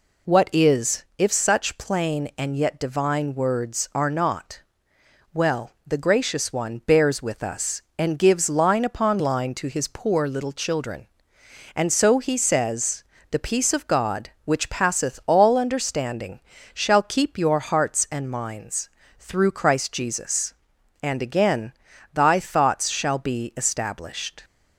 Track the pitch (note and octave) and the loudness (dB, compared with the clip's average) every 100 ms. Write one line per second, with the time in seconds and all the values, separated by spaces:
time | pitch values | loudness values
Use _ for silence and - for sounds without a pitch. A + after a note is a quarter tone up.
0 | _ _ - F3+ - D#3+ D#3+ C3 A#2 - | _ _ 2 2 4 4 4 4 0 -6
1 | _ - G3 - - G#3+ - - - F#3 | _ -2 0 2 0 0 -2 -10 -6 -2
2 | E3 D3+ C#3+ - C#3 C#3 D3+ - C3 C#3 | -2 -4 -6 -6 -4 -2 -2 -2 -6 -2
3 | C#3+ D3 D3 C3 C3 B2 A#2+ A#2 - C#3 | -2 -2 -2 -2 -2 -2 -4 -8 -6 -2
4 | D3 D3+ E3+ F#2+ - - _ _ _ _ | -2 0 -2 -2 -10 -20 _ _ _ _
5 | _ _ _ D#3+ E3 B2 A2+ _ - D3 | _ _ _ 0 0 0 -6 _ -6 -2
6 | D#3+ G#3+ - C#3+ - B2+ A2+ A#2 - D#3 | 2 2 0 -4 -4 -4 -6 -6 4 4
7 | D3+ C#3 A#2 G#2+ G#2 - - - _ - | 4 0 -6 -6 -8 -6 -6 -8 _ -4
8 | E3 D3+ F#3 F3 - D3+ E3+ G#3+ A#3+ - | -2 4 4 4 0 2 2 2 -2 -2
9 | A3 G#3 C#3+ B2+ B2+ B2+ C#3 D3+ C#3+ - | 0 0 0 0 -4 -6 -6 -6 -6 -6
10 | A3+ E3+ D3 C3+ C#3 C#3 - D#3+ B2 D#2 | -2 0 0 -4 -6 -8 -4 -4 -4 -12
11 | - _ _ _ - - - - E3+ - | -16 _ _ _ -20 -20 -12 -4 -2 4
12 | G#3 C4 C4 B3+ - C#3+ A#2 A#2 - - | 4 4 0 -2 2 2 0 -2 -4 -6
13 | _ _ _ C#3+ - A#3 B3 D4+ - D3 | _ _ _ -6 -2 -2 0 -2 0 0
14 | A2 G2+ - _ - D#3 - - F3+ - | 0 -4 -8 _ -4 -2 -2 0 0 2
15 | C3+ - - E3+ G#3+ B3+ B3 C4 - D3+ | -4 -4 2 6 6 4 0 -2 -4 -4
16 | B2+ A#2 A2+ - _ - - - - G#3 | -4 -6 -10 -14 _ -20 -18 -6 2 2
17 | - - C#4+ - D#3+ D3+ - D#3 C#3 - | 2 -2 -2 0 2 2 2 0 0 -2
18 | - D3 C3+ B2 A2+ G#2+ G#2 - - _ | -4 -6 -6 -6 -8 -10 -8 -8 -8 _
19 | _ _ - F#3 G3 - D#3+ C#3 - - | _ _ -6 2 2 4 2 2 0 -6
20 | B2 A2+ G#2 - - _ _ _ _ _ | -6 -6 -4 -4 -4 _ _ _ _ _
21 | D3 C3+ A#2+ E3+ G3+ C3 A2 _ _ - | -4 -4 0 2 2 2 -4 _ _ -20
22 | - - D3 F3+ - D#3+ C#3 - - - | -8 2 4 4 2 2 2 2 -4 -2
23 | D3+ C#3 C3+ A#2+ A#2 - - - G#2+ G2 | -2 -2 -2 -4 -6 -4 -4 -2 -6 -8
24 | E2 - - - - _ _ | -12 -10 -12 -14 -20 _ _